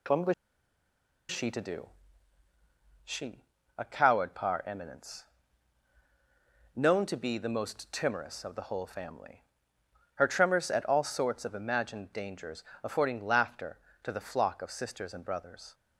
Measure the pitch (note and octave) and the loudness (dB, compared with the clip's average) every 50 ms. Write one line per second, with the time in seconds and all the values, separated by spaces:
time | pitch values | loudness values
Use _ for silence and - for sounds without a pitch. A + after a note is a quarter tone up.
0 | _ - C#3 D#3 F3+ F3+ F3 _ _ _ _ _ _ _ _ _ _ _ _ _ | _ 2 2 4 4 0 0 _ _ _ _ _ _ _ _ _ _ _ _ _
1 | _ _ _ _ _ - - - B2+ A#2 - A#2+ G2 F#2+ E2+ - - - - - | _ _ _ _ _ -10 -6 -2 -2 -2 -2 -4 -6 -4 -6 -8 -8 -14 -20 -20
2 | - - _ _ _ _ _ _ _ _ _ _ _ _ _ _ _ - - _ | -20 -20 _ _ _ _ _ _ _ _ _ _ _ _ _ _ _ -20 -20 _
3 | _ - - - D3 A#2+ - - _ _ _ _ _ _ _ - - - - - | _ -10 -8 -8 -8 -8 -10 -14 _ _ _ _ _ _ _ -8 -8 -8 4 8
4 | D3 C3 A#2+ G#2 F2+ E2+ - - - G2 F2+ E2+ - G#2 G2+ G2 F2 D#2 B1+ - | 8 8 8 8 4 -2 -4 -4 -2 0 0 0 -4 -6 -8 -8 -8 -12 -12 -14
5 | - - - - - _ _ _ _ _ _ _ _ _ _ _ _ _ _ _ | -16 -16 -16 -16 -16 _ _ _ _ _ _ _ _ _ _ _ _ _ _ _
6 | _ _ _ _ _ _ _ _ _ _ _ _ - - _ A#2+ C#3 D#3 F3+ G3 | _ _ _ _ _ _ _ _ _ _ _ _ -20 -12 _ 4 6 6 6 6
7 | G3+ F#3 E3+ B2+ B2 B2 A#2 A2+ F#2+ A#2 A#2 A2+ G#2+ G2 - - - _ - - | 4 0 -2 -2 0 -2 -2 0 -2 -2 0 0 -2 -4 -6 -12 -12 _ -4 0
8 | - C#3+ G#2 F2 D2 D2 - - - G2 F2+ - G2+ - A2 F#2+ F#2 - - G2 | 0 0 0 -2 -6 -8 -12 -10 -10 -8 -8 -8 -6 -4 -6 -6 -6 -6 -8 -10
9 | F2+ D#2+ D#2 C#2 G1+ - - - _ _ _ _ _ _ _ _ _ _ _ _ | -8 -8 -10 -14 -16 -18 -20 -20 _ _ _ _ _ _ _ _ _ _ _ _
10 | _ _ _ - C#3 C3+ - - F#3 F3+ F#3 F3+ E3+ - - A#2 - - C#3 D3 | _ _ _ 2 2 4 6 4 6 6 6 2 2 2 0 0 2 4 2 2
11 | C#3+ - - - C#3 B2 A#2 - - A2 G#2 G2+ G#2 A#2 A#2+ A#2+ A2+ - A2 G#2+ | 2 0 0 0 0 0 0 -2 -6 -8 -6 -6 -4 -2 0 0 -2 -2 -6 -10
12 | G2 F2+ - G#2+ G2+ G2 F#2+ E2+ - E2 D#2+ - - - - - - - - D#3+ | -10 -8 -8 -8 -8 -8 -10 -10 -10 -10 -10 -12 -16 -20 -16 -10 -10 -2 2 2
13 | D3 C3+ B2 A2 G2+ G2+ A#2 A#2+ A#2 - - - F#2+ D#2+ - _ _ _ - _ | 2 2 0 -4 2 4 6 6 6 4 -2 -10 -10 -10 -10 _ _ _ -20 _
14 | - - G#2 G2+ - - - C3 A2+ F#2+ - - F#2 - - - B2+ - - - | -8 -6 -6 -6 -8 -2 2 2 2 2 2 -4 -10 -10 -6 -6 -6 -6 -6 -8
15 | G#2 F2 - F2+ F2 - F#2+ F2 - F2 F#2+ - - - - _ _ _ _ | -8 -8 -8 -10 -6 -4 -4 -4 -6 -10 -18 -18 -18 -20 -20 _ _ _ _